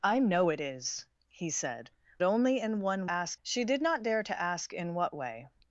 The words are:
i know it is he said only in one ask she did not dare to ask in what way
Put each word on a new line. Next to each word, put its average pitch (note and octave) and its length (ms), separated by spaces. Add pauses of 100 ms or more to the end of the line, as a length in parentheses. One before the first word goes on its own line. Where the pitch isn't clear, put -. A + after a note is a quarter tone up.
i G#3 160
know F3+ 300
it D3+ 100
is C3 460 (220)
he - 240
said A#2+ 400 (320)
only A#3+ 380
in A3 200
one F#3+ 280
ask F3 340
she - 220
did C4+ 180
not D#4+ 220
dare A3 180
to G#3 180
ask F3 320
in E3+ 220
what F3 180
way B2 360 (220)